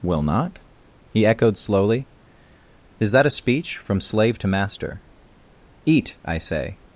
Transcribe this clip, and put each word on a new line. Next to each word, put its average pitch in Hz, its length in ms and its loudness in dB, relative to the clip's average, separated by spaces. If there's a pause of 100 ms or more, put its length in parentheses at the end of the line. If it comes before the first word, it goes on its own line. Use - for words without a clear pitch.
"Will 85 220 -2
not?" 104 360 -2 (500)
he 110 160 2
echoed 113 320 2
slowly. 104 500 0 (920)
"Is 107 120 0
that 131 140 6
a 143 60 2
speech - 460 -2
from 98 220 -2
slave 110 400 2
to - 80 -2
master? 98 540 -4 (840)
Eat, 156 400 2
I 82 140 -4
say." 78 400 -6 (160)